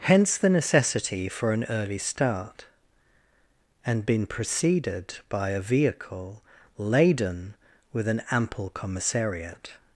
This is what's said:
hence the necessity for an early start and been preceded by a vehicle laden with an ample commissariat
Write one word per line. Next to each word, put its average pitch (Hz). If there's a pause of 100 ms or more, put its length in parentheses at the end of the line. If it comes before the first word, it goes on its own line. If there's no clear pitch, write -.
hence 196
the 196
necessity 127
for -
an 110
early 104
start - (1200)
and 113
been 110
preceded 117 (120)
by 98
a 98
vehicle 104 (360)
laden 104 (380)
with 113
an 110
ample 113
commissariat 92 (220)